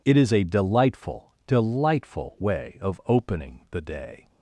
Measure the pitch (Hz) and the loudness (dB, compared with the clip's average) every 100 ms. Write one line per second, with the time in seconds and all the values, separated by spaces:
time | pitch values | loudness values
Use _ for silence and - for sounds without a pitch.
0 | - 139 123 107 92 104 95 113 135 - | 4 4 6 4 2 0 2 2 2 0
1 | - 113 _ _ - 127 110 123 151 156 | -12 -12 _ _ -2 0 0 0 0 -2
2 | - - - _ 101 85 - - 98 87 | -4 -10 -10 _ -4 -4 -6 -6 -6 -6
3 | - 123 - 90 67 - _ 90 78 71 | 0 0 0 -8 -8 -18 _ -10 -8 -12
4 | 62 57 _ _ | -12 -16 _ _